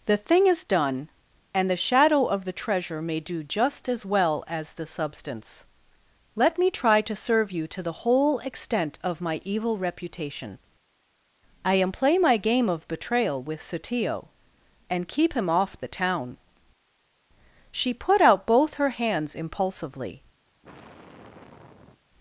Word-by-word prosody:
"The 210 -1 +4
thing 340 - +4
is 360 -3 +3
done, 145 -6 0 0.4
and 190 -1 +1
the 185 - +2
shadow 270 - +5
of 200 -1 -2
the 185 -1 -6
treasure 180 -6 -3
may 160 -1 -3
do 160 0 -7
just 225 - -1
as 245 -3 -2
well 190 -6 +1
as 160 -1 -6
the 160 -2 -9
substance. 150 -7 -8 0.7
Let 315 +9 +3
me 365 +1 +3
try 220 -8 +4
to 215 0 -6
serve 220 -1 +1
you 160 -3 -4
to 185 +3 -8
the 170 -1 -7
whole 265 +3 +3
extent 220 - -3
of 180 -1 -4
my 160 -2 -3
evil 220 +3 -2
reputation. 170 - -7 1.1
I 190 +1 +3
am 190 -1 +2
play 275 - +3
my 315 -10 +5
game 230 +4 +2
of 165 -3 -3
betrayal 165 - -1
with 155 +3 -7
Sotillo, 215 +8 -4 0.6
and 180 0 -2
keep 320 - +1
him 225 - -1
off 185 +4 +1
the - - -8
town." 180 -9 -3 1.3
She 250 -2 -1
put 380 - +2
out 195 - +7
both 260 +7 +4
her 285 -1 +1
hands 215 - -2
impulsively. 165 -6 -6
190 Hz, 145 wpm, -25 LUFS, 165-240 Hz, 1.3 s, out